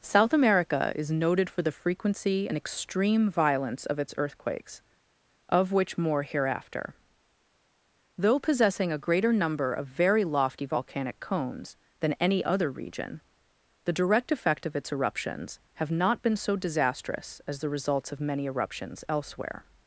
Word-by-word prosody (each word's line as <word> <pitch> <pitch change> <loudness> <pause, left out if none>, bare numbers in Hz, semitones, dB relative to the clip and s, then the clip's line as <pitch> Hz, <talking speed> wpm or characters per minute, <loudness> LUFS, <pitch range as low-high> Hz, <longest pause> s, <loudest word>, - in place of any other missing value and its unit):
South 215 +5 +5
America 195 - +5
is 150 0 -4
noted 170 +4 +3
for 175 - -3
the 160 -2 0
frequency 195 +3 -1
and - - -2
extreme 210 +7 +1
violence 145 -7 +1
of 145 - -3
its 145 - -4
earthquakes; 145 -1 -5 0.7
of 185 +2 +3
which 190 -1 +2
more 155 -4 +1
hereafter. 140 -2 -3 1.2
Though 215 +9 +5
possessing 215 - +2
a 150 -2 -4
greater 185 +7 +3
number 155 - +1
of 140 - -4
very 185 +10 +3
lofty 140 -2 0
volcanic 130 0 -4
cones - - -5 0.2
than 155 -2 +1
any 185 +2 +3
other 175 -4 +1
region, 130 - -9 0.6
the 175 -1 0
direct 210 - +3
effect 175 - +1
of 150 - -4
its 145 +1 -5
eruptions 140 -2 -3 0.2
have 160 0 -3
not 180 +7 +2
been 230 -3 +2
so 200 0 -1
disastrous 160 -9 -2
as 145 -1 -6
the 150 - -2
results 145 -1 -2
of 145 - -8
many 145 -1 -2
eruptions 130 -2 -5
elsewhere. 150 -2 -5
165 Hz, 150 wpm, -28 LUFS, 145-195 Hz, 1.2 s, South